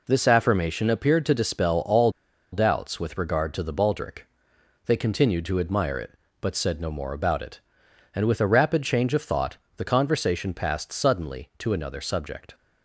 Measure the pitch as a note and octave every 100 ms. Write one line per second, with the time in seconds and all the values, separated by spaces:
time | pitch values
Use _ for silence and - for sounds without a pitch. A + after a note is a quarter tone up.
0 | - B2+ - A#2 B2 G2 E2 - A2 A2+
1 | C#3 D#3+ C#3+ A2+ A2 - F2 E2+ - A2
2 | A#2 - _ _ _ F2+ G#2+ D2 - -
3 | E2+ - E2 D#2+ D#2+ E2+ D#2+ D2 G#2 G2
4 | G1+ - _ _ _ _ _ _ - A#2
5 | A2+ G2+ C3+ F2 E2 F#2 E2 G2+ D#2 B1+
6 | A1 _ _ _ F#2+ - A#2+ D2+ E2 D2
7 | C2+ D2 F2+ D2+ - - _ _ _ _
8 | _ G2 A2 A2+ G2+ A#2 D#3 D#3+ C3+ A#2+
9 | B2 D3 - C#2+ C2+ - _ - - B2+
10 | C#3+ D#3 G2 F2 G2 F2 D#2+ D2+ - -
11 | C#3 G2+ D2+ C2 - _ A2+ F#2+ C#2 C#2
12 | - F#2 D2 C2 - - _ _